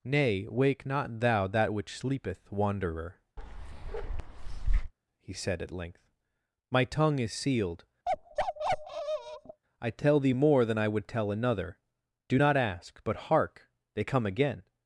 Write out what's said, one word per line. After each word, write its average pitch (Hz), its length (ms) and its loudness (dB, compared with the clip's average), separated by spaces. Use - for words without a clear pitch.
"Nay, 120 440 2
wake 131 360 2
not 135 360 -4
thou 113 260 4
That 107 280 2
which 104 220 -6
sleepeth, 131 560 -6
Wanderer," 95 720 -2
he 95 160 -12
said, 90 260 -2
at 87 100 -8
length. 87 380 -10
"My 127 140 4
tongue 151 340 2
is 117 140 -2
sealed. 107 520 -2
I 120 100 -4
tell 147 280 2
thee 135 140 2
more 131 340 4
than 110 140 0
I 107 100 2
would 107 180 -2
tell 107 240 -2
another. 104 480 -2
Do 123 100 2
not 143 200 4
ask, 104 500 -4
but - 260 -2
hark! - 380 0
They 107 100 -2
come 123 220 0
again! 104 380 -2